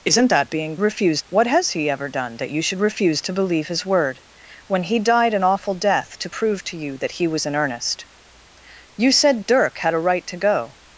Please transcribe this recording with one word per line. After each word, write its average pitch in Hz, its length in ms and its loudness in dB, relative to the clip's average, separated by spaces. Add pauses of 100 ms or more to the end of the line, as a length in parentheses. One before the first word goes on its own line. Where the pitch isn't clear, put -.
"Isn't 226 260 4
that 147 200 2
being 156 320 -6
refuse? 196 480 2
What 220 200 2
has 330 240 0
He 147 180 -2
ever 139 180 -4
done 127 300 -6
that 127 120 -6
you 151 120 -2
should 185 180 -4
refuse 196 400 0
to - 140 -6
believe 175 340 -2
His 165 160 -6
word, 165 380 0 (460)
when 185 160 0
He 208 140 0
died 233 360 4
an 190 100 2
awful 190 300 0
death 180 460 0
to 180 100 -8
prove 208 380 -2
to 175 120 -10
you 143 200 -6
that 135 160 -6
He 175 140 -2
was 156 200 -2
in 147 80 -2
earnest?" 139 500 -4 (920)
"You 254 160 4
said 262 360 2
Dirk 226 320 2
had 165 160 0
a 165 40 2
right 180 280 0
to 180 100 -12
go." 165 380 0 (220)